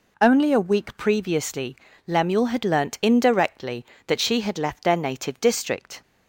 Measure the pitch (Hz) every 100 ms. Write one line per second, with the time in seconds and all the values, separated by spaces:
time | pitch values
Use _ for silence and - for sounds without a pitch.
0 | _ _ 226 269 294 262 180 208 - -
1 | 214 214 185 160 - 143 127 135 _ _
2 | - 170 170 196 247 240 202 151 143 -
3 | 214 240 247 214 170 _ 127 120 - -
4 | - 147 - 233 208 165 151 - 180 170
5 | 143 131 - 131 233 226 - 113 _ -
6 | _ _